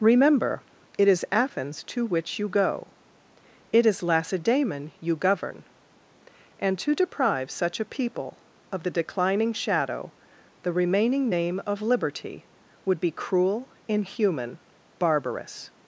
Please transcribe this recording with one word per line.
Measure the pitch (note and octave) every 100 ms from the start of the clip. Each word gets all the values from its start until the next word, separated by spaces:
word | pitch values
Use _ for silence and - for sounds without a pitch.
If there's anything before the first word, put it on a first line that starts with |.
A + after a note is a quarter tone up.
Remember, | G#3+ B3 C#4+ C#4+ B2 - - - _ -
it | G3+
is | F3+ -
Athens | G3+ C4+ - C#3 D#3
to | - B3 A3+
which | E3+ E3 -
you | G3+
go; | G3+ F#3 C2 - _ _ _ _ - - - _
it | A3+
is | A3+ G3
Lacedaemon | F3 D#3+ D#3+ F#3 D#3+ C4+ B3+ C#3+ D3 _
you | E3
govern; | D#3 F#3 G3 B2+ - - _ _ _ _ _ - - - -
and | G3 F#3+
to | -
deprive | D4 F#4 - B3 C#3 C3+
such | - F3 -
a |
people | A3 - A#3+ - C#3 - _ _ _
of | F#3
the | F3
declining | E3+ E3 - F#3 G3+ A3+
shadow, | A3 - F3 C3+ B2 D#3+ _ - - - _
the | F3+
remaining | F3 F3+ G3 A#3 C#4 C4
name | F3 E3+ F#3 -
of | G3+
liberty, | G#3+ A#3+ D#3 - - - _ _ _ _
would | - E3+
be | F3
cruel, | - - F#3 F#3 G#3+ C4 _ -
inhuman, | G#3+ G3 - G3+ D3+ A#2+ D3+ _ _ _ _
barbarous. | E3+ D3+ B2+ G#2 - - - _